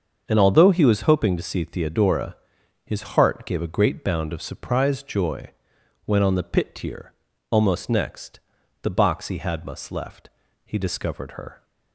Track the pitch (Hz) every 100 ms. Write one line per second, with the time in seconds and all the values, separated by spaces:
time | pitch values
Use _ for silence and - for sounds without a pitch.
0 | _ _ _ 107 98 123 190 175 139 104
1 | - 156 104 87 - 92 80 92 78 80
2 | 98 78 53 - _ _ _ _ _ 107
3 | - - 110 - - 85 82 95 113 143
4 | - 82 80 80 - 95 - 123 139 139
5 | - 104 87 62 - _ _ _ _ _
6 | - 101 98 92 85 - - - 78 57
7 | - _ _ _ _ 110 104 87 - 117
8 | 69 - - - _ _ _ _ 104 92
9 | 98 - - 87 90 80 80 67 - 85
10 | 71 - - _ _ _ _ 107 92 -
11 | 85 78 67 - - - _ _ _